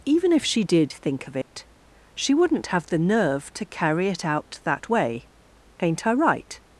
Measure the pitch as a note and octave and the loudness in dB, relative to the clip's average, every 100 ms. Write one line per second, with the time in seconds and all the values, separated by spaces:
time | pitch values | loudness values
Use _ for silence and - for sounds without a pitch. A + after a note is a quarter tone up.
0 | - D#4+ F4+ D#4 - A#3 F#3+ E3+ C#3+ - | 2 2 4 2 2 -2 2 2 2 -2
1 | D#3 C3+ - C3 - - - _ _ - | -6 -6 -6 -8 -8 -14 -20 _ _ -20
2 | _ - - C#4+ F4 B3+ - F3+ - E3+ | _ -6 0 2 4 0 0 -4 -2 0
3 | F3 A3+ E3+ C#3 - - G3+ - D#3+ D#3 | 2 2 2 0 -6 -12 -12 -2 0 0
4 | G3 F3+ E3 D3+ - - E3+ C#3 - A3+ | -2 -2 -2 -4 -6 -8 -4 -4 0 0
5 | C3 A#2 - _ _ _ _ - F3 D#3+ | 0 -4 -12 _ _ _ _ -4 -2 0
6 | A3 A#3+ D#4 B2 - - _ | 0 2 2 0 -6 -20 _